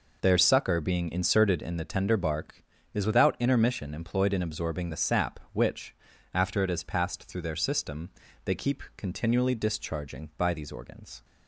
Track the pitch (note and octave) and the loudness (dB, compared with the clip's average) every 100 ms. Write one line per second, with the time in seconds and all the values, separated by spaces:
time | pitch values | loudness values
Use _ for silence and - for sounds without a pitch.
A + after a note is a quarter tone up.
0 | _ _ F#2+ F2+ - C3+ A#2 E2+ D#2 F2+ | _ _ 4 6 6 4 2 0 2 0
1 | F2 F#2 F2 G#2+ G#2+ E2+ C#2+ E2+ D#2+ G2 | 0 -2 2 4 4 2 0 -4 -2 -2
2 | G2 F#2 E2 D#2 - - _ _ _ G#2 | 0 2 2 -2 -6 -20 _ _ _ -2
3 | G2 A#2 D3 - B2 B2 A2+ - D2 D2 | 2 4 4 2 2 4 4 0 -8 -8
4 | E2 G2 G2 F#2 E2+ D#2 E2 D#2+ F2 D#2+ | -4 0 2 2 -2 -2 -2 -2 -4 -4
5 | - A2+ C#2+ - - G#2+ A#2 - - _ | 0 0 0 -6 -8 0 0 0 -16 _
6 | - - _ F#2 F#2 G#2 F#2 E2+ - F2+ | -20 -20 _ -2 0 2 0 -2 -2 -2
7 | F2 - - F#2 D#2+ D#2 - - - D2+ | -2 -4 -10 -6 -4 -4 -4 -4 -4 -8
8 | F2 - - - - F#2+ C#3 C#3 - - | -8 -14 -20 -10 -4 -2 -2 -4 -8 -8
9 | F#2+ - A2+ A#2+ B2+ A#2 G#2+ - - D#2 | -6 -2 0 2 2 0 -2 -2 -6 -6
10 | C#2+ C2 D#2 - F2+ D#2 C#2+ C2+ A#1+ - | -6 -10 -12 -2 -2 0 -6 -10 -12 -16
11 | G2 - _ _ | -16 -18 _ _